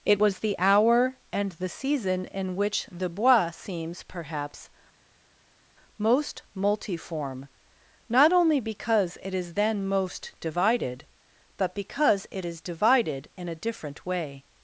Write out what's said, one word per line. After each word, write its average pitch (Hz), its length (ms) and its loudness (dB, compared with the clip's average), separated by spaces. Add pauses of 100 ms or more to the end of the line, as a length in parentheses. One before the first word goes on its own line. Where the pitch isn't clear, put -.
It 208 180 4
was 208 200 2
the 208 200 -2
hour 233 600 4 (140)
and 196 200 -2
the 180 160 -6
season 196 580 -2
in 190 280 -4
which 202 360 -2
the 175 180 -4
Bois 196 420 2
seems, 170 540 -8
perhaps, 151 680 -8 (1300)
most 240 460 0 (100)
multiform, 160 960 -4 (580)
not 269 240 6
only 330 280 4
because 208 640 0
it 190 100 -4
is 175 220 -4
then 208 320 0
most 190 520 -2
divided, 165 680 0 (520)
but 185 180 0
because 208 560 2
it 185 140 -4
is 170 160 -6
divided 175 760 0
in 175 140 -6
a 170 60 -4
different - 500 -6
way. 160 400 -4 (200)